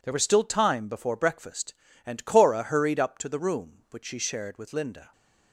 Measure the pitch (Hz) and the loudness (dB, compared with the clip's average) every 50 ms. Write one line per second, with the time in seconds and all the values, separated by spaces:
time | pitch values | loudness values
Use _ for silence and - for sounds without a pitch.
0 | _ 131 131 143 - - 202 208 214 - - 208 220 196 143 117 107 104 113 - | _ -6 -2 -2 0 4 4 2 2 2 0 2 2 2 2 -2 -4 -8 -10 -6
1 | - 123 113 110 160 165 - - - 95 - - - - _ _ _ _ _ _ | -4 -4 -2 0 0 0 0 -2 -18 -16 -12 -12 -12 -12 _ _ _ _ _ _
2 | _ 120 120 117 _ - - 226 208 147 113 110 117 - 151 147 147 151 151 147 | _ -12 -12 -10 _ 6 8 8 8 8 4 0 -2 0 0 0 2 2 0 0
3 | 135 - _ _ - 139 143 143 165 190 175 123 87 80 - _ _ _ - - | -2 -2 _ _ -10 -8 -8 -4 -4 -2 -4 -4 -6 -10 -20 _ _ _ -18 -16
4 | - - 127 120 - - - 113 104 101 101 - 110 - - 151 151 127 92 82 | -12 -12 -8 -6 -6 -6 -6 -6 -8 -10 -12 -14 -16 -8 -6 -6 -6 -6 -8 -12
5 | - - _ _ _ _ _ _ _ _ | -20 -20 _ _ _ _ _ _ _ _